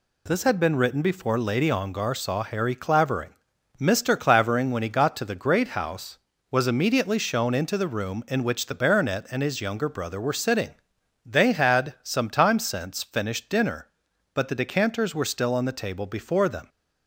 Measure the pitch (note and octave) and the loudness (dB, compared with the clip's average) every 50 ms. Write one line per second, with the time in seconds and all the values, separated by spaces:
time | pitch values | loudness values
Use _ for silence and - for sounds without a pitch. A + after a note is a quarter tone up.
0 | _ _ _ _ _ - E3 F#3 - C4 A3+ F3+ E3+ E3 D#3 B2+ B2 B2 A#2+ C#3+ | _ _ _ _ _ -4 -4 0 2 0 2 4 2 2 4 2 2 2 2 0
1 | D#3 F#3+ F3+ - - A#2 A2+ A#2+ A#2 G#2 G2+ B2 D3+ D#3+ C3 F#2+ F#2+ G2 F#2 G2+ | 0 0 -2 -2 -2 0 0 0 0 0 0 2 2 2 0 0 -2 -4 -4 -4
2 | G#2 A#2 C3 - - - F#2 G2+ A2 - A#2+ G#2+ A2+ B2 B2+ - - - D#3 D3+ | -4 -4 -4 -4 -4 -4 -4 -4 -4 -4 -4 -4 -2 -2 -4 -4 -2 2 2 2
3 | D#3+ C#3+ A#2 E2+ D#2 - _ _ _ _ _ _ _ _ _ - C3 E3 A#3 - | 2 2 -2 -6 -6 -10 _ _ _ _ _ _ _ _ _ -2 2 2 2 2
4 | - - A3 - - D3 A#2+ A2+ A2+ A2+ A#2 A#2+ C3 C3+ B2 A2+ A2 A2 A2 C3 | 2 0 0 2 6 6 6 6 6 4 2 0 0 0 -2 -2 -2 -2 2 2
5 | C#3+ D#3+ - - A#2+ G2 G2+ F2 - B2+ E3 A3+ B3 - - G2+ E2 D#2 F#2 F#2+ | 2 2 0 -4 -8 -8 -8 -4 0 2 2 2 0 -2 -4 -6 -4 -4 -6 -10
6 | - - - _ _ _ _ _ _ _ - C3 B2 B2+ A#2+ B2+ D#3+ A#3 A#3+ C4+ | -12 -16 -18 _ _ _ _ _ _ _ -2 0 2 2 2 2 2 2 2 0
7 | A3+ F3+ G#3+ A3 - - - A#2 A#2 B2 B2 C3 D#3+ - G3+ G3 G3 D#3+ A#2 G#2+ | 0 0 -2 -2 -2 -2 -2 0 0 0 0 0 -2 -2 -2 -4 -4 -4 -4 -4
8 | G2 F#2 F#2+ A2 - - C3 C3 A#2+ A#2+ A#2+ - - - - - A#2+ D3+ G3 G#3+ | -4 -4 -6 -8 -6 -4 -2 -2 0 0 -2 -2 -4 -8 -4 -2 2 2 2 2
9 | E3+ A2+ F#2 G2+ - - B2+ C3 C#3+ D3 C3+ - G#2+ G2 G2+ G#2+ D3 D3+ - - | 2 0 -2 -4 -6 -8 -6 -4 -4 -4 -4 -4 -6 -6 -4 -4 -6 -6 -4 -6
10 | F2 E2 F2+ G2 A2 C#3+ D3 - - A3+ A#3+ A3 C#3+ - - _ _ _ _ _ | -8 -6 -8 -6 -4 -4 -4 -2 0 0 0 0 -2 -4 -10 _ _ _ _ _
11 | _ _ _ _ _ A#2+ G#2+ C#3+ G3 B3+ A3+ D#3 C#3+ B2 B2+ B2+ C3+ C#3+ - _ | _ _ _ _ _ 0 4 4 4 4 4 4 4 4 4 4 2 -2 -12 _
12 | _ - - C3 A#2+ G#2+ - C#3+ D#3+ G3+ A3+ A3 - - - F2+ E2+ F2+ - - | _ -4 -2 -2 -2 0 2 4 4 4 4 2 0 -2 -4 -6 -6 -6 -8 -10
13 | - _ - A#2 G2+ A2 A#2 - - _ G3 A3 A#3 D3 E2 D#2 - _ _ _ | -10 _ -4 -2 -2 -2 -4 -6 -6 _ 0 0 2 0 -2 -6 -12 _ _ _
14 | _ _ _ _ _ _ _ - C3 - C#3 A2+ B2+ - - F#3 G#3 A3+ A3+ A#3 | _ _ _ _ _ _ _ -2 -2 -2 -2 -4 -4 0 0 0 0 2 0 -2
15 | A3+ F#3 D#3 D#3 C3 - - - B2+ A#2+ B2 B2 B2 C3 C3 - - G2 F#2 F2+ | -4 -2 -2 -2 -2 -2 -2 -2 0 0 0 0 0 -2 -4 -4 -6 -6 -4 -6
16 | G#2 G2+ - G#2+ - - E3+ F#3+ G3+ F3+ G2+ D#2+ - _ _ _ _ _ _ _ | -6 -6 -6 -10 -4 -2 0 2 2 0 -2 -6 -12 _ _ _ _ _ _ _
17 | _ | _